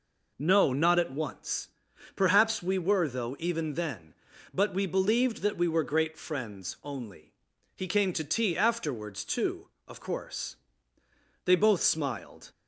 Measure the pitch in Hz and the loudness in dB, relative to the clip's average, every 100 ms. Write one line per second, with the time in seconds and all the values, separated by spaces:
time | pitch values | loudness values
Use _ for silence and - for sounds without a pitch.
0 | _ _ _ - 156 202 160 131 170 175 | _ _ _ -4 4 6 6 4 4 4
1 | 165 139 143 - - - - _ _ _ | 2 -2 -4 -6 -8 -8 -8 _ _ _
2 | - - 185 202 220 - 175 190 170 202 | -20 0 4 4 2 0 -2 0 2 2
3 | 156 123 120 147 165 160 156 147 165 104 | 0 -2 -4 -2 -2 0 -2 -2 -4 -6
4 | 80 _ _ - - - 202 180 190 185 | -12 _ _ -20 -8 -2 0 0 0 2
5 | 190 233 254 202 202 170 175 160 135 151 | 2 2 2 0 -2 0 2 2 2 0
6 | 160 - - 143 113 101 95 - 147 139 | 0 -4 -6 -4 -4 -8 -10 -10 -8 -6
7 | 113 85 - _ _ _ _ - 185 208 | -8 -12 -18 _ _ _ _ -8 0 2
8 | 196 - 147 - 220 160 220 226 156 117 | 2 -2 -4 0 0 2 2 0 -4 -4
9 | 107 101 - - 196 98 - _ - 120 | -6 -8 -6 -2 -2 -2 -12 _ -16 -12
10 | - 147 82 - - - _ _ _ _ | -4 -4 -4 -10 -10 -12 _ _ _ _
11 | _ _ _ _ - 180 214 196 - 156 | _ _ _ _ 2 4 4 4 0 0
12 | 139 104 76 80 - _ | -2 -4 -10 -16 -20 _